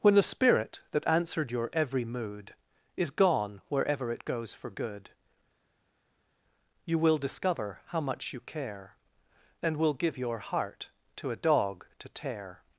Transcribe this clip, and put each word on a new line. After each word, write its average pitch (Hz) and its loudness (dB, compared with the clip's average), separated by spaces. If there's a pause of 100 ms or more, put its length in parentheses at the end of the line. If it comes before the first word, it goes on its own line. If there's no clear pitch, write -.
When 208 8
the 196 8
spirit 185 2 (120)
that 151 0
answered 160 0
your 117 -2
every 135 0
mood 104 -6 (420)
Is 165 -2
gone 110 2
wherever 135 -2
it 113 -8
goes 117 -4
for - -10
good, 104 -8 (1800)
You 165 0
will 160 6
discover 135 -4
how 170 -2
much 139 -4
you 127 -8
care, 104 -10 (680)
And 160 -2
will 156 2
give 139 -2
your 120 -4
heart - -4 (300)
to 139 -4
a 113 -4
dog 101 2 (140)
to - -14
tear! 101 -8 (180)